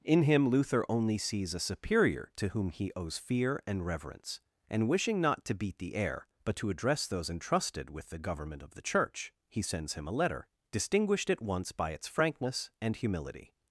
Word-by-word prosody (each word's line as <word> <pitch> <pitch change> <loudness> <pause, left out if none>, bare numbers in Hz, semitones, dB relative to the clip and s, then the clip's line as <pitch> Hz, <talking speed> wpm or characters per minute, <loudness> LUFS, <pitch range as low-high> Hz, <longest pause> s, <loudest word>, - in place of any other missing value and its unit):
In 165 +2 +7
him 145 -3 +7
Luther 130 -2 +4
only 110 -1 +2
sees 95 -3 -1
a 90 - -5
superior 80 - +3
to 100 - -1
whom 95 -2 -2
he 95 +3 -5
owes 85 -4 -4
fear 125 +3 0
and 95 -4 -2
reverence; 85 -3 -6 0.3
and 110 +1 +1
wishing 195 0 +3
not 150 -3 +3
to - - 0
beat 100 -3 -5
the - - -8
air, - - -2 0.2
but - - -1
to 105 - -2
address 140 +9 +1
those 85 -5 -3
entrusted 85 -2 -1
with - - -11
the 80 - -9
government 75 -3 -6
of 75 - -18
the - - -15
Church, - - +1 0.2
he - - -3
sends 75 -2 -2
him - - -9
a - - -3
letter, - - +1 0.2
distinguished 205 0 +2
at 190 - +3
once 95 -5 -3
by 80 -2 -2
its 75 - -7
frankness 150 -5 0
and 110 0 0
humility. 90 - -4
105 Hz, 195 wpm, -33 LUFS, 90-140 Hz, 0.3 s, In